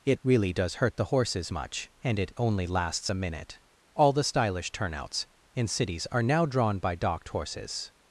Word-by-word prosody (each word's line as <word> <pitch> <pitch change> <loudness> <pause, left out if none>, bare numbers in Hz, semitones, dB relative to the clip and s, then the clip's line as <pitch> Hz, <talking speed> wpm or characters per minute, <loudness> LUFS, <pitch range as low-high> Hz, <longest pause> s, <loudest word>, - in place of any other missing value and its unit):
It 135 -2 +4
really 125 -8 +5
does 90 -1 -1
hurt - - +1
the - - +1
horses - - +1
much, - - -5
and 110 -3 0
it 95 - -2
only 105 -7 +1
lasts 90 +2 0
a 105 - 0
minute. 85 -4 -6 0.4
All 145 -2 +7
the 145 +1 +2
stylish 100 -7 +1
turnouts - - -4 0.3
in 120 -3 0
cities 85 -3 -1
are 120 - +2
now 150 +8 +4
drawn 120 -9 +1
by 90 -1 -1
docked 85 - -2
horses." - - -5
105 Hz, 185 wpm, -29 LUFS, 90-125 Hz, 0.4 s, All